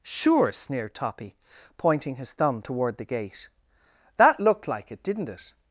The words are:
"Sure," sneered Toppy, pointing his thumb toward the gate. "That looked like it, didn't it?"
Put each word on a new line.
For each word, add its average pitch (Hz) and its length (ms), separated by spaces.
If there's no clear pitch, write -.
"Sure," 294 480
sneered 117 420
Toppy, 110 420
pointing 151 380
his 123 180
thumb 135 280
toward 123 380
the 110 80
gate. 110 440
"That 277 220
looked 208 280
like 110 240
it, 104 120
didn't 196 260
it?" - 240